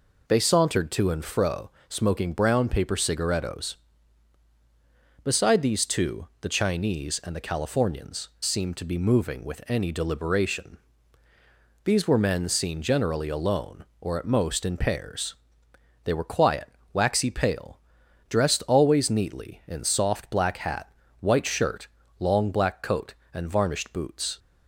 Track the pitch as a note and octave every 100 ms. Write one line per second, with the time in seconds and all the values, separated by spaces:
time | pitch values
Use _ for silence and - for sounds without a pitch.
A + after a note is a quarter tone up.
0 | _ _ _ A2+ - F3 D#3+ G2 E2 -
1 | F#2+ D#2+ - - F2+ B1 - _ _ -
2 | G#2+ F#2+ F2+ E2 G#2+ A#2+ B2 - F2+ F#2+
3 | - D#2+ E2+ E2+ C2 - - - _ _
4 | _ _ _ _ _ _ _ _ _ _
5 | _ - - - G#3+ A3 C#3 G#2+ - -
6 | E2 A1 - _ F2+ - G2+ F2 G#2+ D#2+
7 | C#2+ - - D#2+ - D#2+ D2+ C3+ A2 C#2
8 | - - - _ - G#2+ F#2 F2 E2+ F2
9 | F#2+ A#2+ D#2 B1+ C2+ D2 - A#2+ F2+ E2
10 | E2 D#2 E2 G2 F#2+ - - - _ _
11 | _ _ _ _ _ _ _ _ - G#3
12 | E3+ B2 G2+ F2+ F2 - F2+ D#2+ D#2 C#3
13 | F#2 D#2 D2+ D2+ F2+ F#2 G#1 G1+ - _
14 | F2+ E2+ G#2 B2 E2 - F#2+ F2+ - E2+
15 | - - - - _ _ _ _ _ _
16 | - D#2+ E2 - D3 D2+ - _ _ G2
17 | A#2 - B2 - A#2 E2 G1+ - _ _
18 | _ _ _ A2+ C#3+ - - C3 D3 D3+
19 | B2+ A2 F#2+ B1+ A1+ - - D#2+ A1+ -
20 | G2+ G#2 - G2+ F2+ - F2 C#2+ - _
21 | _ _ F#2 C3 - - C#2+ - - _
22 | _ _ F2+ G2+ G#2 G2+ F#2+ - - F#2+
23 | - - _ F2 E2 G#2 G2 D2 - F2+
24 | D2+ - - - _ _